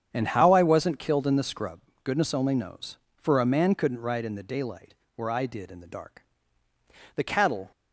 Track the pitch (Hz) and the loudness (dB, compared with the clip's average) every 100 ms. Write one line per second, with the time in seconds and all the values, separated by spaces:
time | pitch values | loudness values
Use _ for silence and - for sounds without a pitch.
0 | _ 123 110 120 170 185 175 160 180 147 | _ -4 0 6 6 6 6 4 2 -4
1 | - 147 139 139 131 - 98 85 _ _ | -2 0 2 0 -2 -8 -8 -10 _ _
2 | - 135 160 139 135 135 90 - - - | -4 -2 0 0 0 -2 -4 -12 -16 -18
3 | _ _ - 135 123 143 180 202 147 123 | _ _ 2 4 4 2 2 2 0 -2
4 | 117 120 113 101 98 135 127 87 - _ | -4 -4 -4 -8 -6 -6 -6 -10 -18 _
5 | _ - 113 117 131 113 90 90 87 95 | _ -8 -4 -4 -4 -8 -12 -16 -14 -14
6 | 82 - _ _ _ _ _ _ _ - | -14 -20 _ _ _ _ _ _ _ -20
7 | - - 135 202 196 104 95 _ _ | -12 -6 -2 0 0 0 -10 _ _